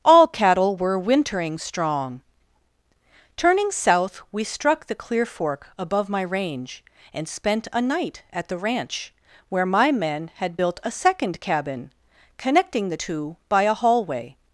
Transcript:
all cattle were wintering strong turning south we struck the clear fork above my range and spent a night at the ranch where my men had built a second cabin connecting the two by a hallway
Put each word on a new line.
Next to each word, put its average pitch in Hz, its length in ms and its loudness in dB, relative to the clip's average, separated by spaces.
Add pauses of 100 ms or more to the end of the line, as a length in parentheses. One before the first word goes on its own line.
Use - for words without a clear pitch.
all 330 220 10
cattle 190 520 2
were 185 200 0
wintering 185 640 0
strong 139 600 -4 (1160)
turning 381 340 2
south 180 500 0 (100)
we 214 120 -4
struck - 440 -2
the 220 80 -6
clear 233 320 -4
fork 151 500 -6
above 190 320 -2
my 196 120 -2
range 175 640 -6 (300)
and 160 160 -8
spent 214 420 -4
a 240 100 -2
night 262 420 -4 (100)
at - 140 -6
the 180 100 -6
ranch 202 560 -6 (360)
where 185 160 0
my 202 260 2
men 160 440 -4
had 175 220 -6
built 175 280 -2
a 240 80 -4
second 277 500 -2
cabin 147 500 -4 (460)
connecting 269 500 0
the 160 100 -4
two 156 440 -6 (100)
by 196 160 4
a 214 100 2
hallway 185 600 0 (200)